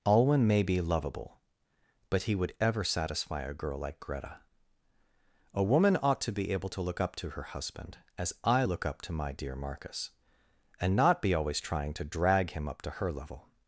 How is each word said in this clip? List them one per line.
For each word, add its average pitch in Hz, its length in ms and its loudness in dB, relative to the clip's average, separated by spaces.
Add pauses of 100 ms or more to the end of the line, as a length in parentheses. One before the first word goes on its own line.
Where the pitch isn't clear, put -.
"Alwyn 123 420 6
may 104 160 6
be 92 180 2
lovable, 82 600 -2 (680)
but 95 140 0
he 110 100 0
would 90 260 0
ever 110 240 2
satisfy - 580 -4
a 67 120 -6
girl 71 240 -4
like 71 220 -8
Greta. - 400 -8 (1120)
A 98 80 0
woman 165 400 4
ought 139 200 2
to - 100 -4
be 95 200 -2
able 95 180 -2
to - 120 -6
look 87 180 -4
up 90 180 0
to 76 140 -8
her - 120 -8
husband, - 560 -10 (180)
as 90 160 -4 (100)
I 127 200 4
look 92 240 0
up 73 180 -4
to 87 100 -8
my 73 200 -4
dear 67 240 -8
Marcus, - 540 -8 (680)
and 92 160 2
not 151 260 4
be 92 140 2
always 73 240 0
trying 76 360 -4
to 78 100 -6
drag 90 460 2
him 73 180 -6
up - 140 -10
to - 80 -6
her 92 200 -2
level. 71 380 -12 (180)